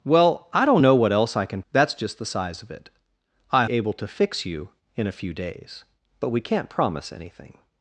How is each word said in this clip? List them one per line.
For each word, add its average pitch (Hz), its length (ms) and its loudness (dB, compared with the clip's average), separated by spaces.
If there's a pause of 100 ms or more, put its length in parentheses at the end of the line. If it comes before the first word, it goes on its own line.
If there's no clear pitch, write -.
"Well, 165 500 2
I 214 120 2
don't 180 180 4
know 135 140 8
what 113 180 4
else 110 220 0
I 101 100 0
can. 98 160 -8 (100)
That's 147 220 2
just - 240 -8
the 113 80 -10
size 90 360 -8
of 107 100 -18
it. - 180 -18 (600)
I 127 180 4
able 110 240 -2
to - 140 -8
fix - 380 -2
you 80 240 -8 (260)
in 107 120 -2
a 98 40 -4
few 90 220 -10
days, - 520 -12 (340)
but 127 100 -4
we 120 120 -2
can't 196 280 -4
promise 90 420 -4
anything." - 480 -18 (220)